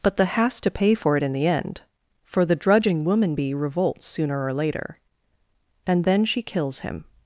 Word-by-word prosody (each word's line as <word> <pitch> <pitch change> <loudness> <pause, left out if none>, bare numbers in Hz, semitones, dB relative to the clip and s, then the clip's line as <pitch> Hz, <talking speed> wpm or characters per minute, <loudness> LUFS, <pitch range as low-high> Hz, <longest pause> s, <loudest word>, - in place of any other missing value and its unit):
But 200 - +1
the 190 - +5
has 230 +6 0
to - - 0
pay 210 +2 +3
for 150 -9 +1
it 145 - 0
in 140 -1 -2
the 140 +4 0
end, 175 - -2 0.4
for 185 - 0
the 175 0 +2
drudging 195 0 +3
woman 190 -2 +1
bee 140 -2 -3
revolts 150 +5 -2
sooner 140 -4 -2
or 135 - -3
later. 150 +2 -4 0.9
And 175 -2 +1
then 195 +4 +3
she 235 +2 -1
kills 145 -10 -4
him. - - -9
175 Hz, 200 wpm, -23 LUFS, 145-200 Hz, 0.9 s, the